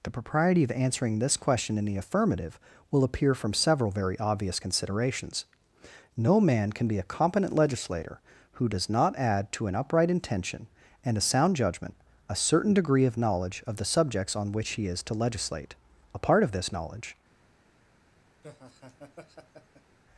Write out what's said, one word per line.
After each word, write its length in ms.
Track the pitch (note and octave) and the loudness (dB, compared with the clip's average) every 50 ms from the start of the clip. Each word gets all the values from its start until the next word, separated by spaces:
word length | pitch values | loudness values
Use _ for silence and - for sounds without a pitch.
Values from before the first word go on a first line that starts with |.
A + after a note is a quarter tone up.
| - | -10
The 80 | - | -8
propriety 520 | - - A#2+ - - D3+ E3 F3+ F#3 F3 D3 | -10 -10 -10 -2 0 2 2 4 4 4 2
of 80 | A#2+ | 2
answering 480 | - C3+ C3 C3 - - C3 A2+ A2 G#2+ | 0 -2 0 -2 0 -2 -2 -2 0 0
this 180 | A#2+ C#3+ - | 0 0 -2
question 400 | - - - B2+ A2+ - - A2 | 0 2 2 2 2 0 -2 -2
in 80 | G#2 G2+ | -2 -2
the 120 | G#2 G2+ | -2 -4
affirmative 600 | G2 - - - G3 A3+ G3 G2+ E2+ D#2+ D#2+ - - _ - - - _ _ | -4 -4 -2 0 0 2 2 0 -2 -4 -10 -12 -16 _ -20 -20 -20 _ _
will 140 | - C#3 C3 | 2 2 2
appear 320 | B2+ - - D3 C#3 C3 | 2 0 0 2 2 2
from 180 | - - A2+ G2+ | 0 -2 -2 -2
several 380 | - - D#3+ D#3+ C#3+ A#2+ G#2 | 0 2 2 2 2 0 -2
very 260 | F#2+ G#2 F#2+ F#2 F#2+ - | 0 -2 -2 -2 -2 -2
obvious 400 | A2 G#2+ G#2+ G2+ G#2 F#2 - | -2 -2 -2 -2 -2 -4 -6
considerations. 880 | - - F#2+ - - - - G2 G#2+ A#2+ C3 A#2+ - - - - - - _ _ _ _ _ _ _ - - - - - _ _ | -6 -6 -4 -4 -4 -4 -4 -2 -2 -2 -2 -4 -6 -10 -10 -10 -12 -12 _ _ _ _ _ _ _ -20 -20 -20 -20 -20 _ _
No 220 | - A2+ C#3 F#3+ A3 | 0 2 4 6 6
man 320 | G#3+ D#3+ B2 A2 G2+ G#2 | 6 6 4 4 2 0
can 160 | G#2+ - - | 0 -2 -2
be 120 | A2 G#2+ G2 | 0 0 -2
a 40 | |
competent 500 | F2+ _ - - D#3 F3 - G#3+ G3 - | -4 _ 0 0 0 2 2 0 0 2
legislator 680 | - D3+ D#3 D3 B2+ - - - F#2 E2+ - - - - _ _ - - _ _ | 4 4 4 4 2 -4 -4 -6 -6 -6 -6 -8 -14 -16 _ _ -20 -20 _ _
who 160 | _ - B2+ A2+ | _ -2 -2 0
does 200 | G#2 F#2+ - - | 0 -2 -2 0
not 280 | G#2 A#2+ D#3 F3+ - | 2 2 2 2 2
add 340 | - C3 A#2 G2+ G2 G2 - | 0 0 2 2 0 0 -4
to 140 | - - A2+ | -6 -4 -4
an 80 | G2 F#2 | -2 -2
upright 360 | G#2+ C#3 - - E3 E3+ E3+ | -2 -2 2 2 2 4 4
intention 580 | F3+ F3 - - A#2+ F#2+ F2 - - - A2+ - _ _ _ _ _ _ - | 0 -2 -2 -2 -4 -4 -4 -6 -8 -10 -14 -18 _ _ _ _ _ _ -4
and 120 | B2+ A2+ | -2 0
a 60 | G#2 | 0
sound 340 | - - - C3 D3+ F#3+ F#3+ | 0 2 2 4 4 4 2
judgment 380 | C3+ A#2 F2+ E2 - - - - _ _ _ _ _ _ - | 2 0 0 0 -4 -10 -12 -14 _ _ _ _ _ _ -8
a 60 | G#2 | -4
certain 380 | - - - D#3 E3 - G#3+ | -2 2 2 2 4 4 4
degree 320 | G3+ G3 F3 C#3+ C3+ C3 C3 | 4 4 4 4 4 4 4
of 120 | B2+ A2 | 4 2
knowledge 460 | A#2 A#2+ A2 G2 F2 F#2 F2+ - - - | 2 0 2 2 0 -2 -4 -6 -8 -10
of 100 | - G#2 | -8 -6
the 80 | G2 - | -4 -4
subjects 520 | - - E3 E3 C#3+ A#2 G2 G2 - - | 0 2 2 2 2 0 -2 -2 -2 -4
on 160 | G#2+ G2+ G2+ | -4 -4 -2
which 180 | G2+ A2 A2 - | -2 -4 -4 -4
he 160 | - - G#2 | -4 -4 -4
is 160 | F2+ F2 - | -4 -4 -6
to 120 | - - A2 | -6 -6 -4
legislate. 600 | G#2+ A#2 A#2+ A#2 F#2+ - - E2 D#2 C#2 _ - _ _ _ _ _ _ _ - | -2 -2 -2 -2 -4 -8 -6 -8 -10 -10 _ -18 _ _ _ _ _ _ _ -12
A 40 | - | -4
part 240 | - - D#3+ G#3 | 2 4 4 4
of 100 | A3 B2 | 4 2
this 180 | G2 F2+ - - | -2 -4 -6 -4
knowledge 480 | - F2 D#2+ D#2 D#2 G#2+ - - - _ _ _ _ _ _ _ _ _ _ _ _ _ _ _ _ _ _ _ _ _ _ _ _ _ _ D3+ C3 _ C3+ B2+ _ _ - B2+ _ _ D3 C#3 _ E3+ D#3+ _ _ D#3+ D3+ _ _ D#3 _ _ _ - _ _ _ _ _ _ _ | -6 -6 -8 -8 -10 -14 -14 -16 -18 _ _ _ _ _ _ _ _ _ _ _ _ _ _ _ _ _ _ _ _ _ _ _ _ _ _ -20 -20 _ -20 -20 _ _ -20 -20 _ _ -20 -20 _ -20 -20 _ _ -20 -20 _ _ -20 _ _ _ -20 _ _ _ _ _ _ _